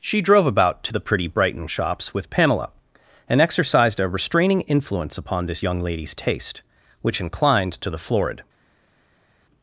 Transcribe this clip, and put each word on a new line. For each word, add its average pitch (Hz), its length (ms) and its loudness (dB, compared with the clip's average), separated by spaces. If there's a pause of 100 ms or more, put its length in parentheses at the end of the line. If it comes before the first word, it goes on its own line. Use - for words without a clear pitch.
She - 180 -2
drove 196 280 4
about 95 380 2
to - 80 -6
the 107 80 -2
pretty 90 260 0
Brighton 85 400 0
shops - 460 -4
with 98 160 -6
Pamela, 127 400 2 (580)
and 127 140 4
exercised 135 580 2
a 95 80 0
restraining 175 540 0
influence 101 560 -2
upon 90 280 -4
this 87 200 -4
young 90 180 -2
lady's 85 320 -4
taste, - 480 -6 (400)
which - 180 -2
inclined 98 540 0
to - 160 -8
the 82 80 -6
florid. 85 460 -2 (1200)